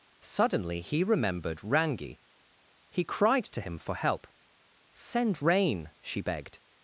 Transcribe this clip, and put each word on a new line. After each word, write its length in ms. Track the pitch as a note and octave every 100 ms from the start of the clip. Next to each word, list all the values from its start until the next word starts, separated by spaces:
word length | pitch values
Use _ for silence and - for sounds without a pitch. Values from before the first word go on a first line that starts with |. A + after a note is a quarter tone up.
| _ _
Suddenly 600 | - - A3+ C#3 F2 F2
he 220 | - D3+
remembered 560 | F#3 G3+ G#2+ F2+ E2+ D#2
Rangi. 600 | G#2 C#3+ D#3+ A#2+ C2+ - _ _ _ _ _ _ _
He 140 | -
cried 400 | E3 - G#3 C4
to 160 | - -
him 200 | F2 E2+
for 160 | -
help." 320 | F2+ D3+ F#2+ - _ _ _ _ _ _
Send 500 | - - A#3+ A#3+ E3+
rain," 500 | D3 F#3 F#3 F#2 D#2 _
she 200 | - G#2
begged. 400 | F#2 D#2+ C#2 - _ _